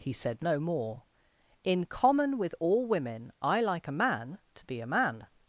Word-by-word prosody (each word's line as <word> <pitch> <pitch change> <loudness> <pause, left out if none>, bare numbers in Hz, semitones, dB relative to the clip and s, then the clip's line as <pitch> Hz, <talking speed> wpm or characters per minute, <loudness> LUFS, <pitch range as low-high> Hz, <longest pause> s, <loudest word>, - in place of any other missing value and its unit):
He 135 - -5
said 115 -2 -2
no 165 -3 +1
more. 130 -8 -3 0.6
In 180 -1 +2
common 275 +6 +3
with 180 -5 -2
all 205 +10 +3
women, 120 - -2
I 140 - +2
like 185 -8 -1
a 145 +1 -6
man 130 - 0 0.2
to - - -17
be 125 -2 -8
a 115 - -8
man. 115 -4 +1
160 Hz, 185 wpm, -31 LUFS, 120-190 Hz, 0.6 s, common